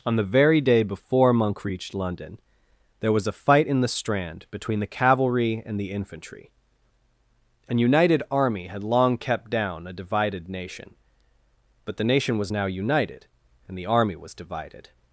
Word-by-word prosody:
On 115 Hz, -1 st, -1 dB
the 110 Hz, -, +1 dB
very 145 Hz, +10 st, +5 dB
day 125 Hz, -4 st, +5 dB
before 125 Hz, +5 st, +2 dB
Monk 110 Hz, -4 st, 0 dB
reached 95 Hz, -3 st, -7 dB
London, 90 Hz, -3 st, -7 dB, 0.6 s
there 110 Hz, -, +1 dB
was 110 Hz, -1 st, 0 dB
a 105 Hz, -, -4 dB
fight 145 Hz, +2 st, +5 dB
in 135 Hz, -2 st, +1 dB
the 125 Hz, -, +2 dB
Strand 100 Hz, -8 st, -5 dB
between 110 Hz, -2 st, -5 dB
the 105 Hz, -, -3 dB
cavalry 125 Hz, -2 st, +2 dB
and 105 Hz, -3 st, -7 dB
the 100 Hz, -1 st, -6 dB
infantry. 100 Hz, -5 st, -11 dB, 1.2 s
An 120 Hz, -, -1 dB
united 150 Hz, +6 st, +4 dB
army 130 Hz, -9 st, 0 dB
had 100 Hz, +3 st, -11 dB
long 125 Hz, +3 st, +3 dB
kept 115 Hz, -3 st, -4 dB
down 100 Hz, -8 st, -3 dB
a 90 Hz, -, -12 dB
divided 100 Hz, -1 st, -3 dB
nation; 90 Hz, -1 st, -11 dB, 0.9 s
but -, -, -9 dB
the 110 Hz, +2 st, -1 dB
nation 130 Hz, -4 st, +2 dB
was 105 Hz, +1 st, -4 dB
now 100 Hz, -2 st, -2 dB
united, 95 Hz, -, -2 dB, 0.4 s
and 95 Hz, -, -13 dB
the 90 Hz, -, -10 dB
army 115 Hz, -4 st, +2 dB
was -, -, -17 dB
divided. -, -, -13 dB
110 Hz, 165 wpm, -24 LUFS, 100-125 Hz, 1.2 s, very